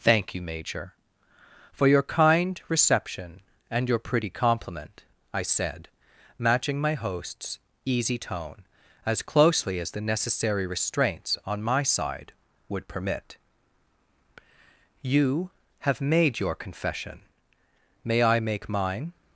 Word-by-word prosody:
"Thank 110 -4 +5
you, 90 - -6
Major, 80 -2 -7 0.8
for 140 - +4
your 140 0 +7
kind 170 +5 +4
reception 90 - +3 0.3
and 120 +2 -1
your 120 -2 +2
pretty 115 -4 -2
compliment," 115 +2 -2 0.3
I - - -2
said, - - -1 0.5
matching 125 +5 +2
my 150 +1 +1
host's 90 -11 -6 0.3
easy 125 -1 0
tone 85 -9 -9 0.4
as 110 0 +1
closely 150 - +4
as 85 -1 -5
the 105 - -7
necessary 110 -2 0
restraints 90 -1 0
on 105 +1 -4
my 125 +6 +1
side 135 - 0 0.3
would - - -6
permit. - - -6 1.7
"You 145 +6 +1 0.3
have 140 -2 0
made 150 -2 +3
your - - -1
confession. - - -7 0.8
May 115 +1 +2
I 115 0 +5
make 110 -2 -4
mine?" 100 - -3
115 Hz, 120 wpm, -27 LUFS, 105-140 Hz, 1.7 s, your